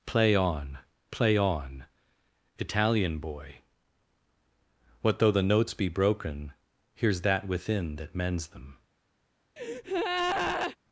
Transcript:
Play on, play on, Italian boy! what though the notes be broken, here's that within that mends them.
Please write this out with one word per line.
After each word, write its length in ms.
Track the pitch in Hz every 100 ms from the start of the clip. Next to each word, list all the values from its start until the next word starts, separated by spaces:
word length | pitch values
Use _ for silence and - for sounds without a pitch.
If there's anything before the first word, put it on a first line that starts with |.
Play 300 | - 113 110
on, 440 | 101 92 76 69 67 _ _ _
play 280 | - 113 104
on, 480 | 98 78 69 67 - _ _ _ _ _ _ -
Italian 600 | - 104 110 113 90 78
boy! 420 | 78 73 76 - _ _ _ _ _ _ _ _ _ _ _ _ _ _
what 180 | 113 104
though 120 | 110
the 120 | 98
notes 300 | 95 107 117
be 140 | - 95
broken, 640 | 82 98 107 - 71 73 - _ _ _
here's 280 | - 113 90
that 260 | 98 95 98
within 500 | 90 - 107 82 73
that 160 | 71
mends 340 | 87 90 87 76
them. 300 | 67 69 65 _ _ _ _ _ _ _ - 466 494 370 370 370 359 359 392 349 359 - - _